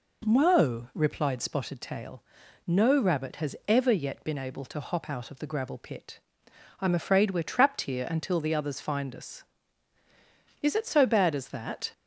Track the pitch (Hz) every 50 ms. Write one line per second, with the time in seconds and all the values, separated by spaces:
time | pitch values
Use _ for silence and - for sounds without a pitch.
0 | _ _ _ _ - 214 226 262 302 349 370 302 160 127 120 117 123 - _ 190
1 | 151 143 - - 156 139 131 123 - - - 143 120 - - 120 - - 135 120
2 | 113 127 127 - _ _ _ - - - - _ _ - 170 185 220 247 285 285
3 | 226 190 156 135 131 127 - - 160 143 - - _ - 220 247 240 254 220 165
4 | 135 139 - - _ 156 147 139 131 131 127 139 135 - - 156 135 - - 165
5 | - - 147 123 120 - 139 - - 139 - 139 131 123 131 - - - 135 -
6 | _ - - - _ _ _ _ _ - _ - - - - _ 190 180 175 170
7 | - - 196 190 208 190 180 175 160 - - - 254 294 - - - - 131 127
8 | 127 - 160 160 - - 180 170 147 156 156 151 143 147 135 - - - 143 139
9 | 139 135 113 - - - - - - _ _ _ _ _ _ _ _ _ _ _
10 | _ _ _ _ _ _ _ _ _ _ _ _ - 294 - 440 453 - - 302
11 | 269 208 226 208 185 170 147 139 127 - - 120 110 127 - - - - - _
12 | _